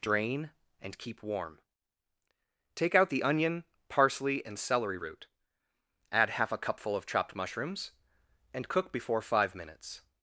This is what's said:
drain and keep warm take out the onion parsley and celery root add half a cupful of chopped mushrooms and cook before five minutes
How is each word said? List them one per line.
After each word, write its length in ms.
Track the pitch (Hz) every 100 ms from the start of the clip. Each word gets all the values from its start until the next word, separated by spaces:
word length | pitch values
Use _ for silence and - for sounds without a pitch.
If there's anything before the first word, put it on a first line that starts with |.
drain 480 | 110 104 110 135 156 _ _ _
and 160 | 98 -
keep 240 | 120 110
warm 380 | 107 101 82 78 _ _ _ _ _ _ _ _ _ _ _
take 220 | - 170
out 160 | 190 185
the 100 | 135
onion 440 | 131 156 160 170 - _ _
parsley 560 | - 135 - 139 139
and 140 | - 104
celery 400 | - 123 107
root 320 | 92 80 80 - _ _ _ _ _ _ _ _
add 180 | 110 110
half 220 | - 113
a 40 | 107
cupful 380 | - - 107
of 100 | 101
chopped 300 | - 101 -
mushrooms 580 | 98 92 - 143 196 - _ _ _ _ _ _
and 160 | 131 123
cook 240 | - -
before 280 | 123 - 113
five 360 | - 110 101 92
minutes 460 | 80 78 - - _ _